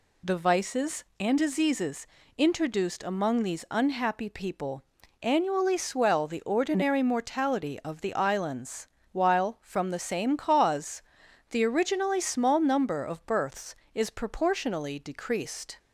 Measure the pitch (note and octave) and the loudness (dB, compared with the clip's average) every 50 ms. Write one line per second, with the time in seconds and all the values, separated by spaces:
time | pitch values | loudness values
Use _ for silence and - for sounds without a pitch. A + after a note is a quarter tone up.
0 | _ _ _ _ - F#3 F#3 F3 E3+ F3+ F3 F#3 G3+ - - B3+ C#4 D#4 - - | _ _ _ _ -4 -4 -4 2 4 4 4 4 2 0 -2 -2 -2 -2 -4 -8
1 | - _ _ _ F#3+ A3 C4+ C#4+ D#4+ D4+ C4 D#4 D#4 D#4 C4+ - F#3 C#3+ C#3 - | -12 _ _ _ 0 2 2 4 2 0 2 2 2 2 2 2 -2 -4 -4 -8
2 | - _ _ - - _ _ - - E4 F4 - D#4+ C4+ - G3+ F#3 F3 - - | -14 _ _ -20 -20 _ _ 2 4 4 4 2 -2 0 0 0 0 0 -4 -6
3 | - F3 F#3+ F#3+ G3 A3 A#3 A#3+ A3 F#3+ E3+ D#3+ - _ - G#3+ B3+ C#4+ C4+ A#3+ | -6 -6 -2 0 2 2 2 2 0 0 -2 -4 -6 _ 0 0 2 2 0 0
4 | B3+ A3+ G#3+ - A3+ G#3 _ - F#3+ F#3 F3 - D3 C#3 C3+ C#3 _ _ _ _ | -2 -4 -2 -4 -8 -10 _ -6 -6 -6 -6 -6 -6 -8 -8 -8 _ _ _ _
5 | - _ _ _ - A3+ C4+ D#4+ F4+ F#4+ G4 F#4+ F#4+ F#4+ F#4 E4+ - - - C4 | -20 _ _ _ -2 0 2 2 2 2 0 2 2 2 0 0 -2 -4 0 2
6 | A#3+ G#3+ F3 D3+ D3+ D#3 E3+ - - - G3 A3+ C4+ D#4 D4+ - C#4+ C#4 C#4 C#4 | 4 4 4 2 0 -2 -6 -8 -4 0 0 0 2 2 2 2 2 2 2 2
7 | C4 B3 A#3+ A#3 A3+ - - C4 C4+ C#4 C4 G3+ D#3+ D3 C#3 - - D#3 D#3 D#3 | 2 2 0 0 -4 -4 -4 -2 0 0 0 -2 -2 -6 -8 -8 -8 -10 -10 -6
8 | - F#3+ - - G3 G3 G#3 G3+ F3+ D#3 C3+ B2 B2+ - - - - _ _ _ | -6 -4 -2 0 2 2 2 0 0 -2 -4 -6 -8 -10 -14 -16 -16 _ _ _
9 | _ _ _ F#3 F#3 F#3 F3+ F3+ F#3 G#3 A#3 _ _ - - G3+ F3+ F#3 F3+ F3 | _ _ _ 2 4 4 4 4 2 0 -4 _ _ -6 -4 -2 -2 -2 -4 -6
10 | - - F#3 E3+ G#3 B3+ D4 D4 - - D#4 D4+ A#3+ E3+ D3+ C#3+ D3 - - - | -4 -4 -4 -2 0 0 0 0 2 4 4 6 6 4 2 -2 -4 -8 -14 -14
11 | _ _ _ _ - - - _ _ _ - A#3 A3+ A3+ A#3 D#4+ F4+ - G4 F#4 | _ _ _ _ -20 -20 -20 _ _ _ 0 0 2 2 2 2 0 2 0 0
12 | G4 G4 G4 F#4+ E4+ - - B3+ B3 B3+ C#4 D#4+ D#4+ C#4 C4 C#4 C#4 G#3+ E3 D3 | 0 0 0 0 -2 -2 -2 2 2 4 4 4 4 4 4 2 2 0 -2 -4
13 | C3+ - E3 - _ - A3+ G3+ C#3+ C3+ - - - - - _ _ _ _ - | -4 -6 -8 -10 _ 0 0 0 0 -2 -6 -12 -16 -16 -18 _ _ _ _ -4
14 | A3 - _ - A#3+ G#3+ - - D#4 F4 G4 - - C4 F#3+ D#3 D3 C#3+ C#3+ C#3+ | -4 -4 _ -6 -8 -6 -2 0 2 2 2 0 -2 -2 -2 -2 -4 -6 -8 -8
15 | - - C#3 - - - A#3+ G3+ B2+ - - - - - - _ _ _ | -10 -12 -14 -12 -4 -2 -2 -2 -2 -6 -10 -12 -12 -14 -18 _ _ _